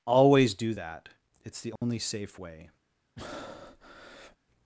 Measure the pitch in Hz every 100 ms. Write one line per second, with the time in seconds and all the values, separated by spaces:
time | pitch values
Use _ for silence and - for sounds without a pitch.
0 | - 127 139 139 127 95 113 101 82 80
1 | - _ _ _ 110 - 113 107 120 113
2 | - 107 101 - 87 80 85 _ _ _
3 | _ - - - - - - _ - -
4 | - - - _ _ _